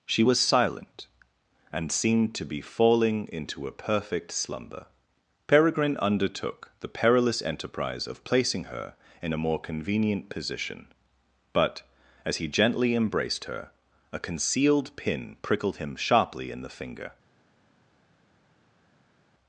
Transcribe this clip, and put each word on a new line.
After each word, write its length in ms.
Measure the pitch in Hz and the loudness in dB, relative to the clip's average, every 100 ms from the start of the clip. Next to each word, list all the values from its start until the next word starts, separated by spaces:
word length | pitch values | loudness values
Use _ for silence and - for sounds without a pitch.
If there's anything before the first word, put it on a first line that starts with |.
She 180 | - - | -2 2
was 200 | 113 123 | 4 4
silent, 640 | - 131 104 57 - - - _ _ _ _ _ _ | 4 4 2 -2 -14 -20 -20 _ _ _ _ _ _
and 200 | 82 80 | -6 -2
seemed 420 | - 113 113 110 - | 0 2 4 2 -2
to 80 | |
be 160 | 76 73 | -8 -8
falling 680 | - - 117 117 113 107 - | -8 4 6 6 4 0 -4
into 380 | 80 73 - 67 | -8 -8 -8 -8
a 60 | |
perfect 600 | - - 104 - 87 - | -8 -2 -2 0 -6 -6
slumber. 540 | - - 64 57 - - _ _ _ _ _ - | -8 -6 -8 -10 -16 -16 _ _ _ _ _ 4
Peregrine 500 | 147 160 156 147 143 | 6 6 2 -2 0
undertook 760 | 101 101 95 - - - - _ | 2 2 0 -2 -8 -8 -20 _
the 80 | - | -12
perilous 540 | - 113 123 120 113 | 2 4 6 4 0
enterprise 640 | 80 78 80 - 67 62 60 | -4 -6 -8 -6 -6 -6 -8
of 180 | - | -10
placing 400 | - 127 123 95 | 0 2 2 -4
her 300 | 69 60 50 - - - | -6 -10 -10 -14 -20 -8
in 120 | 85 | -4
a 100 | 78 | -2
more 180 | 80 80 | 0 -2
convenient 680 | - 78 78 107 107 98 - | -4 -6 -2 0 0 0 -4
position, 580 | - 76 64 - 50 - _ _ _ _ _ _ | -8 -8 -8 -8 -10 -16 _ _ _ _ _ _
but, 300 | 92 80 - _ _ _ _ | 2 2 0 _ _ _ _
as 120 | 82 - | -6 -4
he 120 | 82 | -2
gently 460 | 85 113 - 123 | 2 2 4 0
embraced 500 | 117 110 82 62 - | 2 2 0 -2 -6
her, 260 | - 57 - _ _ _ _ | -6 -10 -12 _ _ _ _
a 60 | 80 | -10
concealed 760 | - 85 - 127 143 147 127 - | -6 -4 -2 2 4 4 0 -4
pin 400 | 107 71 58 - | -2 -2 -6 -12
prickled 360 | - 107 101 - | -2 0 0 -4
him 200 | 76 69 | -8 -6
sharply 540 | - 120 90 65 64 | 4 4 4 -4 -8
in 120 | 62 | -8
the 60 | 64 | -12
finger. 440 | - - - - - _ _ _ _ _ _ _ _ _ _ _ _ _ _ _ _ _ _ _ _ _ _ | -12 -12 -10 -14 -14 _ _ _ _ _ _ _ _ _ _ _ _ _ _ _ _ _ _ _ _ _ _